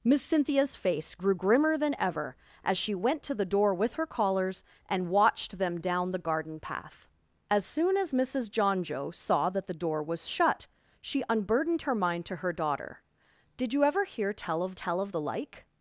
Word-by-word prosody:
Miss 260 +3 +5
Cynthia's 285 -2 +3
face 165 -4 -1
grew 195 +2 +1
grimmer 250 - +4
than 300 -1 0
ever - - -2 0.3
as 190 - +1
she 205 +2 +3
went 250 - 0
to 280 - -3
the 200 - 0
door 200 +2 +3
with 205 +5 -1
her 320 0 -2
callers 190 -6 0 0.3
and 185 -3 -1
watched 200 0 +3
them 175 -3 -1
down 180 +1 -1
the 185 - -2
garden 160 -2 -3
path. - - -10 0.4
As 205 -2 +3
soon 355 +6 +2
as 380 -7 -1
Missus 260 -2 +1
John 200 -3 +2
Joe 150 -3 -5
saw 175 +1 +1
that 195 0 -4
the 180 - -5
door 155 -1 -2
was 165 +2 -3
shut, 340 -2 +2 0.4
she 275 -3 -1
unburdened 235 - +1
her 275 - 0
mind 175 -5 -1
to 185 - -6
her 180 +1 -2
daughter. 155 -4 -4 0.5
"Did 255 +1 -2
you 285 - +3
ever 345 +8 +3
hear 210 - -3
tell 170 -4 -3
of 185 0 -5
tell 180 0 -3
of 200 0 -5
the 165 -4 -3
like? 150 - -6
195 Hz, 195 wpm, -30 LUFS, 180-265 Hz, 0.5 s, Miss